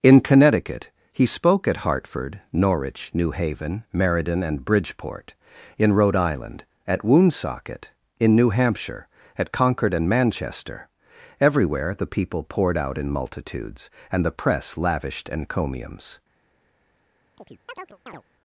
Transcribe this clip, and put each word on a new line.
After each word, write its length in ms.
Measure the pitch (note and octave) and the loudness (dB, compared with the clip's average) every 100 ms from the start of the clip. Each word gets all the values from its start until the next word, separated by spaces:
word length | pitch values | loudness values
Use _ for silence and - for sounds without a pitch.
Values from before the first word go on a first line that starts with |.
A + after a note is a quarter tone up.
In 160 | C3 C3+ | 10 8
Connecticut 680 | - C#3 D3 G2+ - A#1+ - _ _ | 8 6 6 4 -4 -14 -14 _ _
he 140 | - B2 | 0 0
spoke 400 | - E3+ G3 A#2+ | 2 2 2 0
at 180 | E2+ | -2
Hartford, 560 | F2 C2+ - - C2+ G2 _ | -2 -4 -6 -8 -8 -10 _
Norwich, 600 | E2 G2 E2+ C2+ - - | 0 2 2 -4 -10 -8
New 180 | E2+ E2+ | -2 -2
Haven, 520 | D2 E2 C#2+ D#2 G2+ - | -2 -4 -4 -8 -8 -6
Meriden, 480 | E2+ F#2 E2+ D#2+ F2 | -2 0 0 -2 -4
and 240 | E2 D2 | -2 -6
Bridgeport; 680 | C2+ G#2 E2+ - - - - _ _ - - - | 2 0 0 -12 -12 -14 -18 _ _ -20 -20 0
in 160 | G#2+ | 2
Rhode 220 | G2+ G#2 | 4 4
Island, 480 | F#2 F2 C#2 A1 - - _ - | 2 0 -4 -10 -16 -20 _ -6
at 160 | F#2 | -4
Woonsocket; 880 | G#2+ D3 F#3 - C#2+ B1 - - - _ _ _ | 4 4 4 2 -6 -8 -12 -14 -16 _ _ _
in 160 | A2+ | 4
New 140 | A2 A#2+ | 6 4
Hampshire, 580 | G#2 B2 G#2 - G#1+ - _ _ - | 2 0 0 -8 -14 -18 _ _ -8
at 140 | - | -6
Concord 420 | - B2+ B2 G#2+ | 0 0 2 0
and 160 | F2 E2 | 0 2
Manchester. 800 | A#2+ B2 - B1 - - - - _ _ - - _ | 2 0 -2 -10 -10 -12 -16 -18 _ _ -20 -20 _
Everywhere 540 | C#3+ C#3+ F2 C#2+ D#2 | 2 2 0 -2 -4
the 140 | G2+ F2 | -6 -6
people 340 | - F2+ E2+ | -4 -4 -6
poured 380 | D2+ - F#2 E2 | -6 -2 0 0
out 180 | C#2 C#2 | -4 -6
in 140 | C#2+ | -4
multitudes, 800 | C#2+ B1+ - - C2+ G#1+ - - _ - | -4 -6 -10 -12 -10 -12 -14 -20 _ -6
and 140 | F#2 | -2
the 60 | E2 | -2
press 440 | - C#3 D#2 - | -2 -2 -2 -6
lavished 540 | - F2 D#2+ C#2 - - | -4 -4 -4 -6 -10 -10
encomiums. 920 | D#2 D2 - D2 B1+ A1+ G1+ - - _ _ _ _ _ _ _ _ _ _ _ _ G#3+ A#3 - B4+ F#4+ - B3 E3+ _ _ | -8 -6 -4 -4 -6 -12 -16 -18 -20 _ _ _ _ _ _ _ _ _ _ _ _ -20 -20 -20 -20 -20 -20 -20 -20 _ _